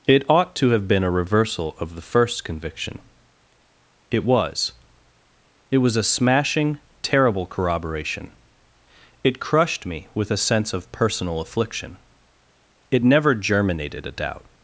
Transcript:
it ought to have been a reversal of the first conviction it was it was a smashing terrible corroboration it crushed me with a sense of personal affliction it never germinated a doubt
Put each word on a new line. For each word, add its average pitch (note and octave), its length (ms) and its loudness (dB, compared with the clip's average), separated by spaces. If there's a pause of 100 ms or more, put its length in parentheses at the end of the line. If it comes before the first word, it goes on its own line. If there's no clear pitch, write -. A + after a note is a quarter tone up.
it C3+ 200 6
ought F3 280 2
to C3 160 2
have G#2 160 0
been G2 160 4
a F2+ 80 2
reversal F2+ 680 0
of E2+ 160 -8
the E2 60 -14
first - 420 0
conviction - 560 -10 (1080)
it A2 160 0
was G#2+ 480 0 (960)
it C3+ 80 2
was B2 180 2
a A2 80 0
smashing C#3+ 760 0 (240)
terrible A#2 420 2
corroboration E2 880 -6 (920)
it C3 160 0
crushed - 460 0
me E2+ 300 -8
with G#2+ 160 -2
a G#2 60 0
sense G#2+ 360 0
of F#2 180 -8
personal F2+ 480 -2
affliction - 580 -6 (920)
it B2 160 2
never C#3+ 300 6
germinated F#2+ 720 -2
a C2+ 60 -10
doubt C#2 340 -8 (180)